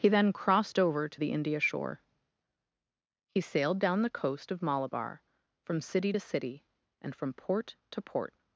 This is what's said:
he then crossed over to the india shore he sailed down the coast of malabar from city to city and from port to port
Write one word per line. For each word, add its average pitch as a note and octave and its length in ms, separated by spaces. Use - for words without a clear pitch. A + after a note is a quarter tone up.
he G#3 80
then G#3 240
crossed - 460
over D3+ 280
to - 140
the D3+ 140
india D3+ 260
shore - 400
he F#3+ 60
sailed E3 400
down G3 220
the A#3 60
coast C#3+ 440
of F3+ 100
malabar C3+ 600
from E3 160
city G3 320
to G3+ 100
city C#3 460
and C3+ 140
from C3+ 180
port - 440
to G#3 100
port - 320